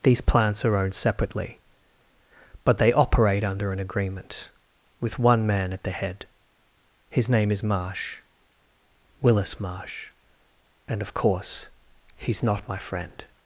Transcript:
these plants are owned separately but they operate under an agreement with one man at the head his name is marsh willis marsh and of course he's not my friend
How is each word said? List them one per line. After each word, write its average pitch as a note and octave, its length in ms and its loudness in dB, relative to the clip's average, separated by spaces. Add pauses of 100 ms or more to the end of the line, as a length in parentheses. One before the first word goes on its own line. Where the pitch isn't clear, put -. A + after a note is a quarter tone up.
these B2+ 180 6
plants G#2+ 440 2
are A2 100 2
owned G2 200 0
separately - 640 -2 (1040)
but A#2+ 140 4
they A2+ 140 6
operate G#2+ 520 4
under G2+ 280 -2
an F#2+ 80 -4
agreement F#2+ 720 -6 (500)
with A#2 200 -4
one A#2 260 4
man G2 280 0
at F#2+ 100 -10
the G2 80 -2
head G2 340 -8 (840)
his A#2 200 0
name G#2+ 220 2
is G2 100 0
marsh F#2 600 -4 (1000)
willis A2 380 2
marsh F#2+ 500 -10 (760)
and G#2 140 -4
of - 120 -8
course - 560 0 (480)
he's - 240 -2
not G#2 260 -2
my F#2+ 100 -8
friend - 460 -10 (220)